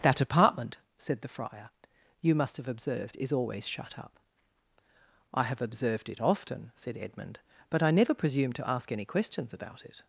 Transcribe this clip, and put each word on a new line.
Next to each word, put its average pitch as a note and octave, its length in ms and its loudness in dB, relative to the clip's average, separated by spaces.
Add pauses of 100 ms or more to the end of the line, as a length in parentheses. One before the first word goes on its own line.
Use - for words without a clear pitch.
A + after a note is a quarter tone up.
"That C3+ 180 6
apartment," C#3 580 4 (200)
said B2 220 -4
the C3 80 -12
friar, G#2+ 420 -10 (520)
"you D#3+ 120 4
must D3 220 0
have C3 120 -8
observed A2+ 500 -6
is C3 140 -2
always G#2+ 360 -2
shut - 300 -10
up." - 200 -16 (1160)
"I C3 100 2
have B2 160 -2
observed A2+ 480 -2
it A2 140 -6
often," A#2 520 0
said - 220 -10
Edmund; G2+ 440 -10 (280)
"but D#3+ 140 2
I D#3 80 6
never G#3+ 240 6
presumed C3+ 420 0
to - 120 -4
ask B2 240 -2
any G#2+ 120 -4
questions - 480 -2
about G2 320 -12
it." - 140 -20 (100)